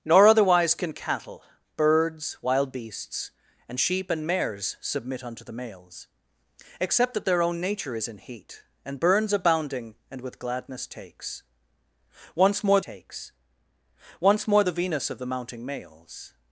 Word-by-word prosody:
Nor 185 Hz, +6 st, +9 dB
otherwise 185 Hz, -6 st, +7 dB
can 170 Hz, -4 st, -5 dB
cattle, -, -, -6 dB, 0.3 s
birds, 155 Hz, 0 st, +2 dB
wild 130 Hz, +2 st, +1 dB
beasts, 115 Hz, -5 st, -7 dB, 0.4 s
And 125 Hz, +1 st, -5 dB
sheep 185 Hz, +5 st, +1 dB
and 155 Hz, -2 st, -2 dB
mares 135 Hz, -, -1 dB
submit 130 Hz, +1 st, -4 dB
unto 120 Hz, -2 st, -10 dB
the -, -, -13 dB
males, 95 Hz, -8 st, -11 dB, 0.7 s
Except 245 Hz, +7 st, +2 dB
that 215 Hz, -, -4 dB
their 180 Hz, -2 st, +3 dB
own 170 Hz, 0 st, 0 dB
nature 185 Hz, -, -3 dB
is 110 Hz, -1 st, -2 dB
in 115 Hz, -3 st, -12 dB
heat, 115 Hz, 0 st, -15 dB, 0.2 s
And 140 Hz, -1 st, -8 dB
burns 200 Hz, +5 st, +3 dB
abounding 150 Hz, -, 0 dB
and 130 Hz, -1 st, -10 dB
with 130 Hz, 0 st, -10 dB
gladness 125 Hz, +1 st, -6 dB
takes -, -, -10 dB, 0.9 s
Once 195 Hz, +5 st, +4 dB
more 200 Hz, -1 st, +5 dB
takes 100 Hz, -, -10 dB, 0.9 s
Once 200 Hz, +4 st, +4 dB
more 205 Hz, -1 st, +5 dB
the 180 Hz, -, 0 dB
Venus 175 Hz, -4 st, -2 dB
of -, -, -8 dB
the 125 Hz, -, -6 dB
mounting 125 Hz, -2 st, -6 dB
males. 85 Hz, -, -11 dB
155 Hz, 150 wpm, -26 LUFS, 125-185 Hz, 0.9 s, Nor